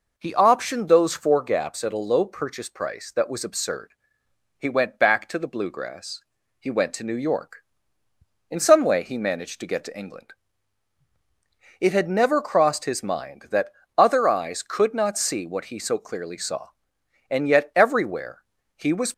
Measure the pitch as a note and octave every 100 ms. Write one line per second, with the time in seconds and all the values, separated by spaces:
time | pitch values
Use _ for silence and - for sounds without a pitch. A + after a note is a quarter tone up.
0 | _ _ E3+ - G#3 B3 - B3 F3 E3+
1 | E3 - D3+ D3 B2 F#2 D2+ - A2+ G#2+
2 | G#2 B2+ G3 - C#3 - A2+ - F#2+ -
3 | - - - B2+ A2 - - C#2 - _
4 | _ _ _ _ _ _ C#3 C3 B2 _
5 | A2 A2 - E3+ D#3+ A#2 F#2+ D2 B1 D2
6 | - - _ _ _ _ C3 A2 - -
7 | A2+ A#2 D3 A#2 - - _ _ _ _
8 | _ _ _ _ _ E3+ - D#4 G3 F#2
9 | E2+ B2 G#2 E2+ F2+ - F#2+ F2+ - G2+
10 | F#2+ - _ - _ _ _ _ _ _
11 | _ _ _ _ _ _ _ _ F3+ G3
12 | E3+ F#3+ B3 D4 D4 F3+ D3+ D3 - B2
13 | G2+ E2+ F#2 - - G2+ - _ _ -
14 | G#3+ C4 G3+ G2+ E2 F2+ - - A3 A3
15 | G#3 G3+ - A#2 E2+ F#2+ - A2+ - A2+
16 | - G2 E2+ F2 - D2+ - _ _ _
17 | _ _ _ C3 C#3+ C#3+ D3 F3 A3+ C4
18 | B2 E2+ B1 - _ _ _ _ D3 F3+
19 | B3